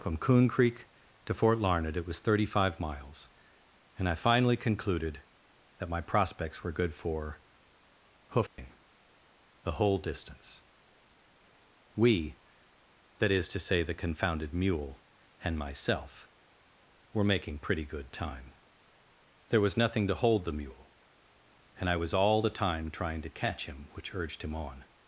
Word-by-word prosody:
From 80 - -3
Coon 125 +6 +6
Creek 120 -1 +2 0.4
to - - 0
Fort 115 0 +4
Larned 85 -6 +1
it 85 0 -4
was 85 -1 -3
thirty 105 -2 +3
five 95 -4 +1
miles, 75 -3 -8 0.7
and 90 - +1
I 85 - +1
finally 120 +6 +5
concluded 90 -9 -1 0.6
that - - -7
my - - -2
prospects - - -1
were - - -3
good 90 -3 -2
for 80 -1 -5 0.9
"hoofing" 65 -1 -2 0.9
the - - -3
whole 100 -2 +3
distance. - - -7 1.3
We 105 -9 +4 0.8
that 105 - +4
is 95 -2 +3
to - - -1
say, 85 -2 +3
the 85 - -4
confounded 80 -1 -2
mule 85 -7 -1 0.4
and 80 - -1
myself 70 -2 -3 0.9
were 100 -2 +4
making 80 -5 -3
pretty 80 0 -2
good 70 -3 -10
time. - - -9 0.9
There 115 - +5
was 100 +1 +2
nothing 115 -3 +3
to 95 - +1
hold 115 -6 +3
the 75 -3 -4
mule, 70 -3 -13 0.9
and 90 - -2
I 90 - +3
was 85 -1 -2
all 105 +3 +5
the 110 -1 0
time 80 -6 -1
trying 80 0 -4
to 80 - -11
catch - - -2
him 70 +2 -13
which - - -10
urged - - -5
him 75 +1 -6
on. 70 -5 -9
85 Hz, 145 wpm, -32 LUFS, 80-105 Hz, 1.3 s, Coon